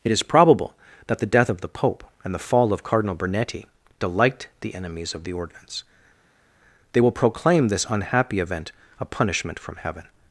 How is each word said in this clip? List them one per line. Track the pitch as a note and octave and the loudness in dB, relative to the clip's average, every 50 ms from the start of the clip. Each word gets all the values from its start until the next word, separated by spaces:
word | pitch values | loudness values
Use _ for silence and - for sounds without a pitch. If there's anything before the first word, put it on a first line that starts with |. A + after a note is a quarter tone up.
| _ | _
"It | G#2+ | 0
is | A2 G#2+ | 0 0
probable | A2 - - D3+ E3+ E3 C#3 G2 E2 - _ _ _ - - - - | -2 2 4 6 8 8 6 4 2 -8 _ _ _ -20 -20 -20 -6
that | - A#2 - | -6 -4 -4
the | A#2 | -2
death | G2+ - A#2+ A#2+ - | 2 4 4 4 2
of | G2+ F2+ | -2 -6
the | - | -6
Pope | - _ - - B2 - - - - _ _ - | -12 _ -2 -2 -2 -2 -4 -14 -20 _ _ -8
and | F#2+ F#2 | -8 -8
the | F2+ | -8
fall | - - B2 B2 B2 G#2+ G2+ | -2 2 2 4 4 4 0
of | - _ | -4 _
Cardinal | - - A2 G#2 G2+ F2+ | -2 0 0 0 -2 -4
Bernetti | E2 F#2+ F#2 F#2+ G#2 A#2+ - - F2+ - _ _ _ _ _ _ _ | -4 -4 -2 -2 -2 -4 -4 -8 -14 -16 _ _ _ _ _ _ _
delight | A2+ F#2 F2 F#2+ A#2+ C3 B2+ - - - _ _ | -6 -4 2 2 2 2 0 -4 -18 -20 _ _
the | - A2 - | -12 -10 -10
enemies | F#2 F#2 E2+ E2 E2 E2+ - - | -10 -10 -10 -8 -10 -10 -10 -10
of | E2 E2 | -10 -10
the | F2+ F2+ | -8 -8
ordinance, | F2 F2 E2+ - - - _ - - - _ _ _ _ _ _ _ _ _ _ _ _ _ _ _ _ _ _ _ _ _ | -8 -8 -10 -12 -20 -20 _ -14 -14 -14 _ _ _ _ _ _ _ _ _ _ _ _ _ _ _ _ _ _ _ _ _
they | - B2 | 2 4
will | A#2+ B2 | 4 4
proclaim | A#2 - - A#2 - - - D#3+ F3 E3 C3 G#2+ | 4 4 2 2 2 2 2 2 4 4 4 2
this | G2+ F#2 - - | 0 -2 -2 -2
unhappy | A2+ G#2 F#2+ - - B2 B2+ - G#2+ G2 | -4 -4 -2 0 0 0 0 0 -2 -4
event | F2 D#2+ F2+ D#2+ D#2 - - _ _ _ _ _ | -2 -4 -6 -8 -8 -12 -18 _ _ _ _ _
a | - | -12
punishment | - - - A#2+ G2+ E2 - - E2+ D#2+ - | -10 -2 -2 -2 -2 -2 -4 -6 -8 -10 -10
from | - - - | -14 -14 -16
Heaven. | - - F2 D#2+ F2+ - _ _ _ _ _ | -8 -8 -8 -8 -8 -16 _ _ _ _ _